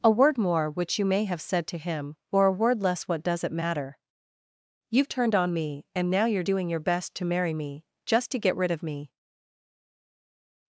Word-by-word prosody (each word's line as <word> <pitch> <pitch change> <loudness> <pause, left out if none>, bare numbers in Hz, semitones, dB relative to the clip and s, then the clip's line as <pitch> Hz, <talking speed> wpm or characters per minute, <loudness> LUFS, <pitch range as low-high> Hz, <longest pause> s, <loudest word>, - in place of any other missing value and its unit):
A 225 - +9
word 270 +7 +6
more 175 -9 +1
which 175 +3 -2
you 205 - +1
may 195 +2 +2
have 180 -5 -4
said 175 -1 -1
to 170 - -5
him, 155 -3 -5 0.2
or 195 0 +6
a - - +5
word 225 +4 +2
less 180 -3 0
what 170 -3 -1
does 170 +1 -1
it - - -1
matter? 160 -4 -3 0.9
You've 270 +5 +3
turned 240 -4 +1
on 180 -2 +2
me, 150 -3 -4
and 180 -1 0
now 195 +4 +3
you're 205 -6 +1
doing 185 0 0
your 165 -1 -1
best 175 +2 -2
to 180 - -4
marry 175 -1 0
me, 150 -1 -7 0.2
just 230 +2 +2
to 255 - -1
get 195 -4 +2
rid 180 -1 0
of 165 - -2
me. 145 -3 -7
180 Hz, 205 wpm, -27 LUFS, 160-200 Hz, 0.9 s, A